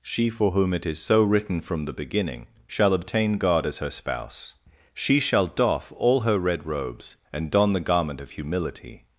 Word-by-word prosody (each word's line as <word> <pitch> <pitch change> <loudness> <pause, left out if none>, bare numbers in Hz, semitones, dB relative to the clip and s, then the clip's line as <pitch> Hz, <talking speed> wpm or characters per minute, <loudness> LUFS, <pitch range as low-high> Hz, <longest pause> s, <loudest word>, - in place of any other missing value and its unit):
She 115 0 -1
for 110 -3 +1
whom 95 -1 +1
it 90 - -3
is 80 -1 +2
so 110 0 +5
written 105 -4 +1
from 80 -3 -5
the 75 - -6
beginning, - - -4 0.2
shall 100 -2 +3
obtain 105 +4 0
God 90 -5 +2
as - - -2
her - - -4
Spouse. - - -6 0.4
She 140 +1 +3
shall 115 -9 +3
doff - - 0
all 125 +2 +3
her 110 -3 +2
red 90 -3 -2
robes 70 -6 -6 0.2
and 75 +1 -6
don 100 0 +4
the 95 - +1
garment 85 -5 0
of 70 - -13
humility. 80 -5 -6
90 Hz, 190 wpm, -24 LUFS, 80-105 Hz, 0.4 s, so